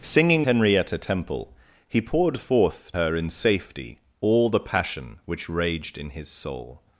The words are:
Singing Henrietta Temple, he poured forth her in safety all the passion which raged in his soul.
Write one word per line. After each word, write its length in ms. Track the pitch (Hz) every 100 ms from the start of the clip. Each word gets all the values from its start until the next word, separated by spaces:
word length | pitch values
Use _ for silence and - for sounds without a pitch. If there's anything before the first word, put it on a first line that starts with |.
Singing 440 | - 151 165 160
Henrietta 560 | 139 120 107 98 87 85
Temple, 560 | - 95 82 65 55 - _ _ _
he 140 | 113
poured 400 | 110 160 175 127
forth 520 | - 127 87 - -
her 220 | 90 82
in 140 | 82 82
safety 680 | - 117 98 - - 60 - _ _
all 300 | 107 117 117
the 100 | 107
passion 600 | - 92 - - 62 55 -
which 240 | 85 -
raged 480 | 85 85 82 73 73
in 100 | 73
his 180 | 76 76
soul. 520 | - 76 65 60 69 _